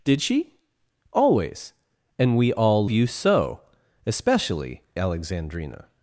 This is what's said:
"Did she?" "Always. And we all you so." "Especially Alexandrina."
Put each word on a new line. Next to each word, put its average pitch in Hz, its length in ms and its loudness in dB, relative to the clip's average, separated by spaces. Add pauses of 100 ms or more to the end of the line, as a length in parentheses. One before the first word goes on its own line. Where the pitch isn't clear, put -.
"Did 139 160 2
she?" 285 360 -2 (580)
"Always. 160 600 0 (440)
And 123 200 2
we 120 140 2
all 107 380 2
you 117 160 2
so." 117 560 -2 (460)
"Especially 85 720 -2 (160)
Alexandrina." 85 920 -6 (160)